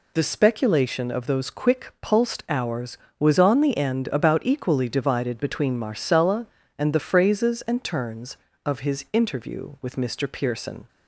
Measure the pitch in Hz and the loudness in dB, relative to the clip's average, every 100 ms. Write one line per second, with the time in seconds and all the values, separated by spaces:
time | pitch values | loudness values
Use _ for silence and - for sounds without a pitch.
0 | _ 160 151 - 214 233 254 156 127 - | _ -2 -2 2 2 4 2 2 2 -2
1 | 123 123 120 135 131 - - 254 - _ | -4 -4 -2 -2 -4 -2 0 0 -6 _
2 | - 214 247 - - 143 120 117 123 - | 0 2 2 -6 -4 -2 -2 -4 -8 -14
3 | _ _ 151 147 185 254 294 - 139 131 | _ _ 2 6 6 6 2 2 -2 -2
4 | 127 147 156 156 - 285 - 139 123 135 | -2 2 2 2 0 -2 0 0 2 0
5 | 135 120 123 113 139 - 139 123 107 107 | 0 0 -2 -4 -6 -2 -2 -2 -4 -8
6 | - 160 175 214 233 _ _ - 147 147 | 2 2 4 0 -6 _ _ -4 0 0
7 | - 180 190 202 233 233 - 247 - 151 | 2 4 4 2 0 -2 -4 -4 -2 -4
8 | 120 113 120 - _ _ 147 135 143 139 | -4 -8 -12 -16 _ _ -4 -2 -2 -4
9 | - 226 226 127 117 113 92 139 127 - | -2 0 0 -2 -8 -10 -10 -8 -6 -4
10 | 123 - 139 - 135 110 - 101 - _ | -4 -4 -6 -2 -2 -2 -8 -12 -16 _